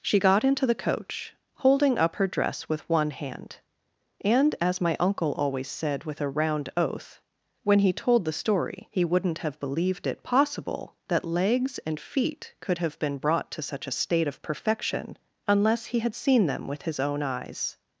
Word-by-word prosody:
She 205 - +3
got 195 +2 +5
into 270 0 +3
the 235 -2 +3
coach, - - -4 0.2
holding 275 -1 +4
up 165 +1 +3
her 195 - +2
dress 190 - -2
with 155 +1 -4
one 155 -2 +3
hand; 135 -2 -9 0.6
and 260 +9 +4
as 180 +1 0
my 170 -2 +2
uncle 175 -5 +1
always 135 -2 -2
said 145 +1 -3
with 150 -1 -6
a 145 - 0
round 150 0 -1
oath, 175 - -2 0.4
when 205 -2 +6
he 195 -2 +4
told 240 -1 +3
the 155 - -1
story, 195 +4 -1
he 180 -2 +1
wouldn't 175 -1 +1
have 155 -4 -4
believed 165 +7 -1
it - - -4
possible 285 +3 0
that - - +1
legs 210 +11 +1
and 155 -1 -3
feet 290 +3 -3
could 180 -3 -1
have 165 -3 -2
been 140 -2 -2
brought 155 +4 0
to 155 - -6
such 140 -1 -5
a 130 -3 -3
state 165 -2 +1
of 140 - -6
perfection 220 +8 -2 0.3
unless 215 +3 +3
he 240 - 0
had 230 -1 -2
seen 250 -9 +4
them 140 - -3
with 140 +1 -5
his 160 -3 -4
own 145 +2 0
eyes. 130 -3 -4
175 Hz, 185 wpm, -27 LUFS, 150-220 Hz, 0.6 s, when